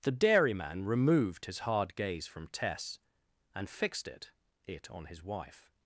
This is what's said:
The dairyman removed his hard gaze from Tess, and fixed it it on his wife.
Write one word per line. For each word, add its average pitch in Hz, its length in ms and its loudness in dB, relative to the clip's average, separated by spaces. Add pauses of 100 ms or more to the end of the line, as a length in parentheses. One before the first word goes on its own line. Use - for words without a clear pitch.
The 143 80 2
dairyman 117 720 4
removed 120 600 4
his 95 140 -10
hard 104 340 0
gaze 95 320 -4
from 80 220 -12
Tess, - 500 -6 (560)
and 98 160 -6
fixed - 380 -6
it - 240 -16 (340)
it - 240 -12
on - 160 -10
his 85 160 -14
wife. 95 500 -10 (140)